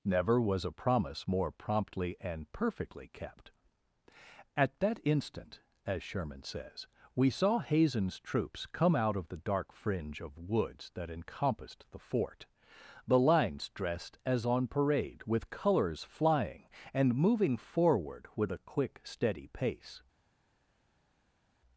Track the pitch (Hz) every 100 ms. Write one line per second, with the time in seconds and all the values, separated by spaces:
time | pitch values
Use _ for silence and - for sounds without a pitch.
0 | 101 90 90 123 110 95 87 - 127 123
1 | - - - 92 82 - - 107 101 -
2 | 90 - 92 80 76 - 233 - - 73
3 | 65 - - - - _ _ _ _ _
4 | - - - - - - 135 _ 202 226
5 | 147 151 - - - - _ _ - 92
6 | - 98 78 69 - 78 - - - _
7 | - - 131 - 196 226 139 156 160 123
8 | 95 - - 127 80 - - - 175 147
9 | 110 98 85 85 104 95 85 - 107 95
10 | 76 73 90 71 87 110 90 - - -
11 | 82 82 - - 143 113 64 - - -
12 | - 123 - - - _ _ - - -
13 | - 127 131 165 104 71 - - 92 85
14 | - - - 127 117 123 127 143 143 143
15 | - 60 - 113 - - 202 180 92 78
16 | - - 160 151 85 - - - - 131
17 | 135 120 180 233 180 120 - - 170 117
18 | 71 62 - - 104 90 - - 135 -
19 | - - 117 98 - - 127 87 - -
20 | _ _ _ _ _ _ _ _ _ _
21 | _ _ _ _ _ _ _